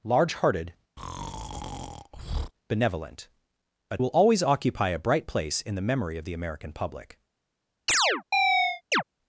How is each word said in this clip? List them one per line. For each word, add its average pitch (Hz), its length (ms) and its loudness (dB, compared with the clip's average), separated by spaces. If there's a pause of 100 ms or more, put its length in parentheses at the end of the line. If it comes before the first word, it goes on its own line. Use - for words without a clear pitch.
Large 135 300 4
hearted, 90 400 2 (1900)
benevolent, 95 600 -2 (640)
a 104 60 -6
will 127 140 0
always 196 320 6
occupy 131 480 2
a 82 80 0
bright 135 280 0
place 78 360 -2
in 104 120 -4
the 92 60 -2
memory 95 380 -2
of 80 80 -8
the 90 80 -6
American 82 360 -6
public. 76 480 -8 (2000)